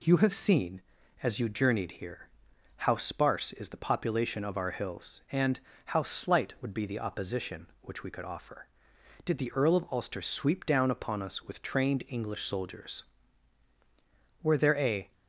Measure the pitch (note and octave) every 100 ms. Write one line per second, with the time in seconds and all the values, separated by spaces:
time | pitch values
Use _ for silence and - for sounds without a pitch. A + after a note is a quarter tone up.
0 | - E3+ G3+ - - C#3+ F2+ F#2 _ _
1 | _ _ B2+ G#2+ A#2 G#2+ C3 A2 F2 -
2 | F2 E2+ - - - _ _ - - A2+
3 | - - D3 F#2+ - - G#2 - - B2
4 | A2+ A2 A#2 G#2+ G#2 G2 F#2 - G2 E2+
5 | - - _ C3+ C3+ B2+ - - - D#3+
6 | D3 - - F3 G2 - A#2 G2 G2+ G#2
7 | A2+ - F#2 A#2+ - E2 E2 - - -
8 | F#2+ - F2+ F2 - - - _ _ _
9 | - - - D3+ B2 C3+ D3 F3 D#3+ B2
10 | - G2+ - - C#3 F#3 - C#3 C3 B2
11 | - G#2 G2 - - - - C#3 C3+ C#3
12 | - B2 G#2+ G#2 - G2 F#2 F#2+ - -
13 | - _ _ _ _ _ _ _ _ _
14 | _ _ _ _ D#3 D3 D3 C#3+ C3+ G2+
15 | F#2 _